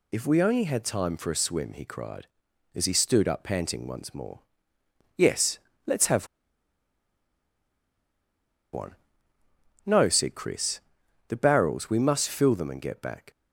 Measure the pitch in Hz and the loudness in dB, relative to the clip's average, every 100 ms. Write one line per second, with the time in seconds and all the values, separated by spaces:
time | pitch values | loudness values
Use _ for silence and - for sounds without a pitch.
0 | _ 110 143 160 196 247 190 123 - 104 | _ -4 2 2 4 2 0 -2 -2 -2
1 | 87 85 87 78 - 82 60 52 65 - | -2 -2 -4 -2 -2 -2 -4 -10 -12 -10
2 | 55 50 - _ _ _ _ - 90 92 | -10 -12 -16 _ _ _ _ -4 0 0
3 | - 120 87 76 - 95 82 58 62 62 | 4 4 4 -2 -4 -4 -2 -6 -8 -10
4 | - 71 55 50 _ _ _ _ _ _ | -12 -12 -12 -14 _ _ _ _ _ _
5 | _ - 170 - - - _ _ - 285 | _ 2 2 4 -2 -4 _ _ -4 0
6 | - 117 - _ _ _ _ _ _ _ | 2 2 0 _ _ _ _ _ _ _
7 | _ _ _ _ _ _ _ _ _ _ | _ _ _ _ _ _ _ _ _ _
8 | _ _ _ _ _ _ _ 64 50 - | _ _ _ _ _ _ _ -10 -10 -18
9 | _ _ _ _ _ _ _ _ - 208 | _ _ _ _ _ _ _ _ 2 4
10 | 104 - 64 - - - - - _ _ | 4 2 0 -6 -10 -6 -6 -8 _ _
11 | _ _ _ 120 143 143 85 62 - 110 | _ _ _ 2 4 4 2 -2 -2 0
12 | 135 143 - - 139 101 73 67 69 - | 2 0 -4 2 2 2 -4 -6 -8 -8
13 | 62 52 - _ _ | -10 -12 -18 _ _